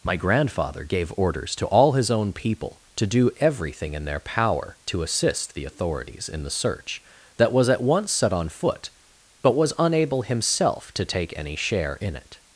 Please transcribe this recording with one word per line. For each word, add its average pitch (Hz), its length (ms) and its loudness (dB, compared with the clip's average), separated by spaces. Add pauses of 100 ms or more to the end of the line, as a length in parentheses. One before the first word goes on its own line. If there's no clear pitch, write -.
My 90 120 0
grandfather 90 680 0
gave 87 320 -2
orders 80 400 0
to - 120 -4
all 131 240 6
his 131 180 2
own 107 240 0
people - 480 -4 (140)
to 117 100 0
do 120 340 4
everything 85 540 0
in 73 120 -6
their 73 140 -4
power 104 580 -2 (100)
to 85 160 -2
assist - 500 -2
the 76 120 -8
authorities - 600 -6
in 78 160 -6
the 71 60 -8
search - 540 -4 (340)
that 117 160 6
was 127 160 6
at 123 140 2
once 170 280 2
set 104 220 2
on 82 160 0
foot, - 400 -4 (540)
but 120 120 6
was 151 220 2
unable 160 460 2
himself - 720 -2
to 98 100 -2
take 90 320 -4
any 73 180 -6
share 73 420 -2
in 95 180 -4
it. - 240 -18 (160)